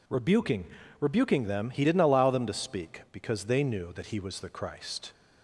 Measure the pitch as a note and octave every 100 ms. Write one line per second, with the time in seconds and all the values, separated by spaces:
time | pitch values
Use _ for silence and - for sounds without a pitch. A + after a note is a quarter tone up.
0 | _ B2+ A#2 A3 A3+ G#2+ F2 - - -
1 | D3 F#3+ C4 E3 G2+ G2+ A2+ C3 C#3+ F3
2 | D#3 C3+ C3 D3 A2+ G2 - G2 E2 -
3 | - F#2 - G#2+ G2 B2+ C#3+ G#2 E2+ F2
4 | F2+ A2 F#2+ - F2+ - F#2 E2 - -
5 | - _ _ _